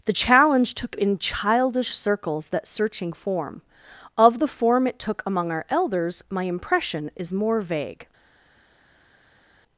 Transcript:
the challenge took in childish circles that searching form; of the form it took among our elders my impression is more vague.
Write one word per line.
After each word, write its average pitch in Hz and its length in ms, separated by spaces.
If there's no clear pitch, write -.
the 214 80
challenge 254 640
took - 220
in 202 220
childish 247 760
circles 165 540
that - 180
searching 196 460
form; 180 500
of 233 220
the 294 80
form 247 400
it - 120
took - 280
among 175 240
our 160 180
elders 190 600
my 185 140
impression 175 720
is 170 160
more 214 280
vague. 160 460